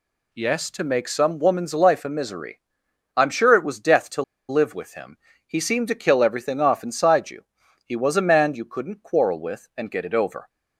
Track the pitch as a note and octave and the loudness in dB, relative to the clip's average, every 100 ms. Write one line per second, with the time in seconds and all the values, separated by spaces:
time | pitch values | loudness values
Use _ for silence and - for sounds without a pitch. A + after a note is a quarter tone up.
0 | _ _ _ - A2+ D#3+ - - D#3 B2+ | _ _ _ -6 -4 -2 -6 -8 -2 -2
1 | B2 - D3+ E3 E3+ F3+ E3+ D#3 F3+ D3+ | -4 -2 -2 2 0 0 -4 4 4 4
2 | C#3 D3+ A#2+ F#2 B1 - _ _ _ _ | -4 -8 -8 -10 -14 -18 _ _ _ _
3 | _ - C3+ - A#3+ A3 D#3 A2+ D#3 D3+ | _ 0 0 2 4 4 2 -4 2 2
4 | - - C#3 _ - C#3+ C#3 F2+ D#2+ - | 2 -8 -8 _ -2 0 0 -4 -14 -16
5 | C2 D#2+ _ _ _ D#3+ D#3 A#3 A3+ A#3 | -20 -20 _ _ _ -6 -2 -2 -2 -2
6 | - C3 A#2 A#2+ C3 C3+ D3 A#2+ A#2 - | 2 4 4 0 -6 0 0 0 -4 0
7 | E3 D#3 - - _ _ _ _ _ A#2+ | 2 2 0 -20 _ _ _ _ _ -4
8 | C3 E3+ F3+ D#3+ D3+ B2+ A2+ - C3+ G#3+ | -2 0 2 4 2 -2 -10 -10 -10 -14
9 | _ D#3+ G#2+ E2 E2 G2+ _ - A2+ F#2+ | _ 0 0 -2 -6 -10 _ -12 -8 -8
10 | F2 A2+ G2 - - _ _ | -2 -2 -2 -6 -18 _ _